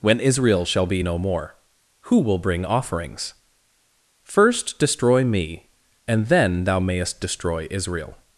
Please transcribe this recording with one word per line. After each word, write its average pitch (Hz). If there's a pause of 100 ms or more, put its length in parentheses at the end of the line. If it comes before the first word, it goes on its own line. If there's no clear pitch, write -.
When 110
Israel 123
shall 92
be 90
no 87
more, 90 (440)
who 247
will 104
bring 87
offerings? 85 (880)
First -
destroy 127
me, 87 (340)
and 110
then 101
Thou 92
mayest 90
destroy 82
Israel." 90 (180)